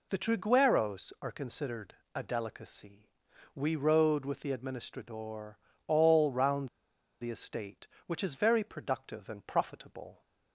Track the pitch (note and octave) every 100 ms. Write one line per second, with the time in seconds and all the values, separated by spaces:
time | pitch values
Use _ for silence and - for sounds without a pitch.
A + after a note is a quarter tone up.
0 | _ F#3 - A3 G#3+ B3 C#4 D3+ G#2+ F#2+
1 | - - B2+ - B2+ - C#3 A#2 G#2 -
2 | _ C#3 A2+ A#2+ A2+ - G2 - G2+ G2+
3 | _ _ _ - - - D3+ D#3+ D3+ D#3+
4 | D#3 D3+ C3+ C#3 C#3+ C3 C3 B2+ - -
5 | G#2+ A2 A2 G#2+ G#2+ G#2+ _ _ - D#3
6 | D#3+ D#3+ D3+ B2+ C#3 C#3+ C#3 _ _ _
7 | _ _ A#2+ A2+ - B2 G2+ - - -
8 | - E3+ F3+ C3+ G#3+ A#3 - - A#2 B2+
9 | - A2 F#2+ G#2 - E3+ - - - -
10 | - - _ _ _